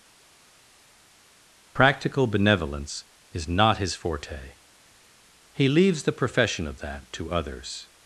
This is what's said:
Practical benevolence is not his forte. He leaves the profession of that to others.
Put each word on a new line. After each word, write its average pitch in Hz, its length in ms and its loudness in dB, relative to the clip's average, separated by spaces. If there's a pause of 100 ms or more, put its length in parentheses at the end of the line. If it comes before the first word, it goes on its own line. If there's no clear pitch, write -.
(1800)
Practical 135 500 4
benevolence 90 760 0 (280)
is 82 140 -8
not 101 300 2
his 92 180 -4
forte. 73 580 -10 (1000)
He 139 160 2
leaves 160 360 4
the 151 80 0
profession 113 540 0
of 69 120 -10
that 71 340 -12
to 80 180 -10
others. 69 580 -6 (160)